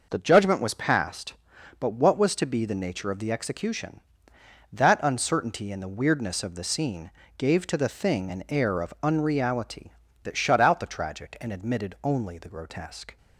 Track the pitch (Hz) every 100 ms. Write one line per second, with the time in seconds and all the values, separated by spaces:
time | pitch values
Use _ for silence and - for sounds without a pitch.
0 | _ 98 - 175 196 175 113 - - 113
1 | 76 - - - _ - - - 123 113
2 | 160 180 202 - 143 123 110 98 92 90
3 | 101 98 110 113 - - 220 220 - -
4 | _ _ _ - - - _ - 143 208
5 | 147 123 - 165 113 - 101 98 95 98
6 | 139 151 104 - 101 85 87 - 151 87
7 | 80 - - - 131 175 180 156 131 -
8 | 202 120 92 92 - 147 117 90 85 -
9 | 147 156 151 143 123 123 110 - - _
10 | _ _ - - - 120 127 170 110 -
11 | 80 - - - 117 95 110 120 101 -
12 | 139 139 101 85 87 80 80 - 82 -
13 | - - _